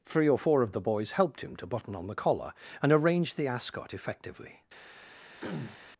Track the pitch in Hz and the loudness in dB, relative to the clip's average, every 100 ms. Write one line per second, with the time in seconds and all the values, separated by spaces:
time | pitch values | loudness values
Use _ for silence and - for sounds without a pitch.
0 | - 160 151 127 160 143 113 104 95 107 | 0 2 4 4 4 4 4 0 -2 -2
1 | 107 - 180 - - - 92 117 - 98 | -2 2 0 0 -12 -12 -6 -6 -6 -8
2 | 92 104 170 101 65 - - - 143 151 | -8 -2 0 0 -2 -14 -20 -2 4 6
3 | 165 175 170 - 139 123 - - - 95 | 6 2 0 -2 -2 -2 -6 -10 -10 -10
4 | - - 92 92 - - _ - - - | -8 -10 -12 -14 -18 -20 _ -20 -20 -20
5 | - - - - 202 165 123 - - | -20 -20 -20 -12 -8 -8 -8 -14 -20